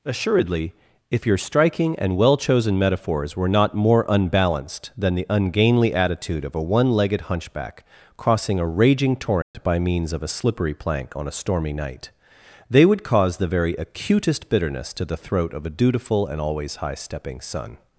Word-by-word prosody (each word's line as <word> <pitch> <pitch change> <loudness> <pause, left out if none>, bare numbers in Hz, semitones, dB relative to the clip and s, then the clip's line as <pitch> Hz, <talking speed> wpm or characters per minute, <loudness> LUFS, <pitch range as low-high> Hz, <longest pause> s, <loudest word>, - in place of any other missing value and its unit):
Assuredly, 80 -2 -1 0.4
if 120 0 -2
your 100 -3 +4
striking 160 - +2
and 95 -2 -1
well 125 +7 +6
chosen 120 -9 +1
metaphors 90 -6 -1
were 90 0 0
not 105 +2 +3
more 115 +2 +4
unbalanced 95 -7 0
than 95 -3 0
the 90 +1 -4
ungainly 105 +4 +3
attitude 90 -3 -1
of 70 - -8
a 80 - -2
one 115 +10 +2
legged 105 -2 +1
hunchback 85 -3 -8 0.3
crossing 110 -4 +1
a 85 - -1
raging 130 +10 +3
torrent 100 -9 -4
by 85 -1 +1
means 85 -2 -1
of - - -6
a - - -6
slippery 75 - -2
plank 75 -3 -6
on - - -6
a - - -8
stormy 80 -5 -3
night, 70 -4 -9 0.6
they 140 +7 +9
would 205 +1 +3
cause 95 -6 +2
the 95 - -1
very 85 -1 0
acutest 200 -8 -1
bitterness 80 - -2
to - - -5
the - - -6
throat 85 -4 -3
of 75 +2 -10
a 75 -2 -8
dutiful 120 -4 +1
and 75 -2 -8
always 75 -1 -5
high - - -6
stepping 65 -2 -10
son. - - -9
95 Hz, 175 wpm, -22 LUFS, 85-115 Hz, 0.6 s, they